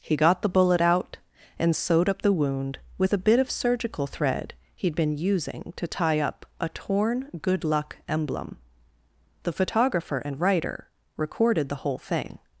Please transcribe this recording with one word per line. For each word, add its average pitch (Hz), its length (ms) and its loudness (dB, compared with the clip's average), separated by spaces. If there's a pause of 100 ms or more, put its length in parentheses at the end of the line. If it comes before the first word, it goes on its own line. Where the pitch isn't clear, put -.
He - 160 0
got 160 240 4
the 196 80 0
bullet 180 320 4
out 175 360 0 (400)
and 165 180 4
sewed 170 340 2
up 190 140 -4
the 202 100 4
wound 135 460 -2 (180)
with 190 160 2
a 202 40 0
bit 214 220 4
of 262 120 0
surgical 233 560 -2
thread - 480 -2 (200)
he'd 165 200 -2
been 151 200 2
using 170 600 -2
to - 100 -4
tie 160 340 0
up - 280 -4 (120)
a 165 80 -2
torn 220 640 -2 (120)
good 185 220 0
luck 151 340 -2 (100)
emblem. 143 500 -4 (840)
The 165 100 -2
photographer 185 640 0
and 139 220 -6
writer - 500 -2 (280)
recorded 156 520 0
the 147 160 -6
whole 135 140 -2
thing. - 400 -4 (200)